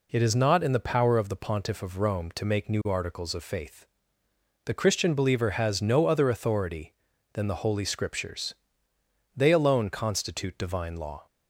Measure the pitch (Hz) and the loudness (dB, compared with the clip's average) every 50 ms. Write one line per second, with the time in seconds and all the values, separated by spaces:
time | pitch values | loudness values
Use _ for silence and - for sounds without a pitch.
0 | _ _ - 117 117 113 104 123 131 139 165 180 170 139 127 120 - - - 123 | _ _ 0 2 2 4 4 4 4 6 4 4 4 2 0 0 0 0 2 2
1 | 120 120 120 113 104 98 101 - - - 107 104 95 - 101 - 101 92 90 92 | 4 4 4 2 2 -2 -6 -6 -4 -4 -4 -2 -2 -4 -6 -6 -8 -10 -4 0
2 | 104 107 98 90 85 85 - - 101 104 107 104 - - 107 107 101 101 95 92 | 0 0 0 -2 -6 -8 -8 -6 -2 0 0 -2 0 0 -2 0 0 0 -2 -2
3 | 87 90 - - 87 82 85 87 - - - 90 73 - - - - _ _ _ | -2 -4 -6 -8 -8 -6 -8 -8 -8 -6 -8 -8 -8 -10 -16 -20 -20 _ _ _
4 | _ _ _ _ _ _ _ _ _ _ _ _ _ - 113 - - 190 190 - | _ _ _ _ _ _ _ _ _ _ _ _ _ -8 -6 2 2 2 2 4
5 | - 180 151 135 139 131 131 117 117 107 90 - 113 107 101 95 104 104 117 147 | 0 0 2 2 2 2 2 2 2 0 0 0 0 0 0 0 0 2 4 4
6 | 165 160 160 147 143 131 110 - - 117 107 104 95 85 82 78 - - _ _ | 4 4 2 2 2 2 0 0 -2 -2 0 0 -2 -4 -6 -8 -10 -14 _ _
7 | _ _ _ _ _ _ _ - 104 101 90 - - 110 104 101 101 - - - | _ _ _ _ _ _ _ -4 -2 -2 -2 -2 -2 -2 0 0 -2 -4 -4 -4
8 | 98 - - - - - - - - - - _ _ _ _ _ _ _ _ _ | -4 -6 -4 -8 -10 -8 -10 -10 -10 -10 -10 _ _ _ _ _ _ _ _ _
9 | _ _ _ _ _ _ _ 127 135 151 170 165 147 139 139 123 110 95 - - | _ _ _ _ _ _ _ 2 4 6 6 6 6 4 4 4 2 -2 -4 -2
10 | 113 110 98 - - - 90 - - 92 - _ 95 90 95 90 85 85 85 85 | -2 -2 -2 -2 -6 -6 -8 -6 -8 -8 -6 _ -6 -4 -4 -4 -4 -6 -8 -8
11 | 78 76 73 71 - _ _ _ _ | -8 -10 -10 -12 -16 _ _ _ _